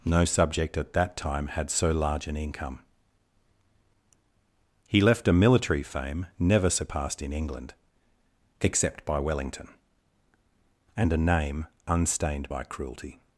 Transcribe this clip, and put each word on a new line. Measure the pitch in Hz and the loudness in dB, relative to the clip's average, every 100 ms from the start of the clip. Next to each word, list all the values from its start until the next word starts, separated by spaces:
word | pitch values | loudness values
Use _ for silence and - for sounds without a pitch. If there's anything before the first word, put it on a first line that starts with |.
No | 82 85 | 4 4
subject | 87 - 80 - 80 80 | 4 4 2 2 -2 -4
at | 73 | -2
that | 90 90 | 0 0
time | - - 71 73 | -2 -4 -4 -4
had | - 71 | -6 -4
so | - 85 | 0 0
large | 80 76 76 76 | 2 0 -2 -4
an | |
income. | 76 76 - 73 65 _ _ _ _ _ _ _ _ _ _ _ _ _ _ _ _ _ _ _ _ _ | -6 -6 -6 -10 -10 _ _ _ _ _ _ _ _ _ _ _ _ _ _ _ _ _ _ _ _ _
He | 104 | 4
left | 101 117 - | 4 4 4
a | |
military | 87 110 127 - 73 | 6 6 6 2 -2
fame | 73 73 67 78 92 - | -2 -8 -6 -8 -10 -2
never | 87 107 90 | 2 4 2
surpassed | - 80 76 71 - | 0 -4 -6 -6 -6
in | 69 | -6
England, | 73 78 64 - - _ _ _ _ _ _ _ _ | -6 -6 -8 -14 -20 _ _ _ _ _ _ _ _
except | - - - - | 0 2 -2 -4
by | - 73 | -4 -2
Wellington, | 71 73 67 - - _ _ _ _ _ _ _ _ _ _ _ _ - | 0 -2 -4 -10 -18 _ _ _ _ _ _ _ _ _ _ _ _ 0
and | 87 | 2
a | 80 | 4
name | 82 85 73 73 80 _ - | 4 2 0 -6 -10 _ -2
unstained | 85 85 - 80 71 69 | 0 0 -2 -4 -4 -8
by | 67 | -10
cruelty. | 62 - 67 58 73 - _ | -10 -10 -10 -10 -16 -18 _